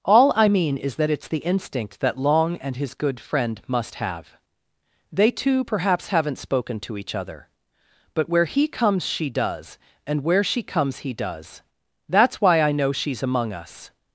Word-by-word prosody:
All 235 Hz, +8 st, +8 dB
I 220 Hz, -1 st, +6 dB
mean 170 Hz, -9 st, +2 dB
is 135 Hz, -1 st, -4 dB
that 155 Hz, -1 st, +1 dB
it's 150 Hz, -, -3 dB
the 155 Hz, -2 st, -4 dB
instinct 140 Hz, -, -3 dB
that -, -, 0 dB
Long 160 Hz, +5 st, +2 dB
and 135 Hz, -1 st, -6 dB
his 135 Hz, -1 st, -5 dB
good 140 Hz, -4 st, -2 dB
friend 115 Hz, -5 st, -3 dB
must 120 Hz, -3 st, -3 dB
have. -, -, -6 dB, 0.8 s
They 210 Hz, +4 st, +4 dB
too 260 Hz, +1 st, 0 dB
perhaps 190 Hz, -5 st, 0 dB
haven't 155 Hz, -7 st, 0 dB
spoken 125 Hz, -4 st, -3 dB
to 105 Hz, -1 st, -8 dB
each 100 Hz, -, -7 dB
other. -, -, -8 dB, 0.7 s
But 155 Hz, -, 0 dB
where 170 Hz, 0 st, +3 dB
he 285 Hz, -, +1 dB
comes 210 Hz, -, +1 dB
she 155 Hz, -4 st, -2 dB
does, -, -, -4 dB, 0.3 s
and 150 Hz, -1 st, -2 dB
where 180 Hz, +5 st, +3 dB
she 235 Hz, +6 st, 0 dB
comes 140 Hz, -9 st, -2 dB
he 135 Hz, -3 st, -6 dB
does. 80 Hz, -7 st, -8 dB, 0.5 s
That's 220 Hz, +5 st, +4 dB
why 175 Hz, -5 st, +6 dB
I 150 Hz, -1 st, +3 dB
know 140 Hz, -2 st, +1 dB
she's 135 Hz, -4 st, -3 dB
among 125 Hz, -4 st, -1 dB
us." 85 Hz, -2 st, -13 dB
150 Hz, 180 wpm, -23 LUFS, 130-190 Hz, 0.8 s, All